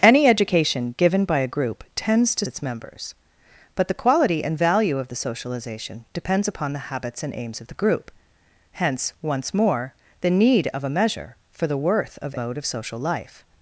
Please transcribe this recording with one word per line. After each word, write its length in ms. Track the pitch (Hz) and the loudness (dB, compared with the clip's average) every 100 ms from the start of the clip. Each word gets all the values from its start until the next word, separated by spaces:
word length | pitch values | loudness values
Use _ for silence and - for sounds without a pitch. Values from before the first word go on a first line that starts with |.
Any 220 | 214 269 | 8 8
education 680 | 277 208 202 175 156 131 120 120 | 6 4 4 2 2 0 -4 2
given 280 | 175 190 | 4 4
by 140 | 190 151 | 2 2
a 80 | 131 | 0
group 360 | 143 123 104 - | 0 -2 -4 -10
tends 380 | - - 220 240 | -6 0 2 2
to 100 | - 202 | 0 -4
its 160 | - | -6
members, 520 | 139 117 - - - - _ _ _ - _ | -6 -6 -12 -14 -16 -16 _ _ _ -20 _
but 140 | - 220 | -2 -2
the 60 | |
quality 500 | - 240 311 247 160 | 2 4 4 4 2
and 140 | 151 156 | -2 0
value 400 | 170 196 208 135 | 2 2 2 -2
of 100 | 127 | -4
the 80 | 123 | -6
socialization 880 | 131 113 123 123 117 110 - 113 - | -6 -6 -8 -8 -8 -10 -10 -14 -10
depends 340 | - - 190 202 | -8 -2 0 0
upon 280 | - 143 | -4 -6
the 160 | 143 - | -6 -8
habits 340 | 131 123 - | -8 -8 -8
and 100 | 143 | -8
aims 280 | 123 117 110 | -8 -10 -10
of 60 | 117 | -14
the 60 | |
group. 380 | - 214 165 - - _ _ _ _ _ | -2 0 0 -4 -20 _ _ _ _ _
Hence, 420 | - 165 131 - _ | -4 -2 -2 -6 _
once 320 | 156 135 - | -4 -4 -2
more, 400 | 190 220 127 131 _ _ _ | 0 2 0 -4 _ _ _
the 100 | 180 | 2
need 380 | 180 233 240 - | 4 6 4 2
of 100 | 139 | -4
a 60 | 135 | -4
measure 480 | 156 220 - 73 - _ | 0 0 -2 -12 -18 _
for 140 | - 156 | -6 -2
the 100 | 139 | 0
worth 400 | 151 214 - - | 0 0 -2 -10
of 160 | 143 135 | -8 -6
mode 220 | 120 127 | -6 -6
of 80 | |
social 340 | - 120 107 113 | -6 -8 -8 -6
life. 460 | 147 143 - - _ _ | -4 -4 -8 -20 _ _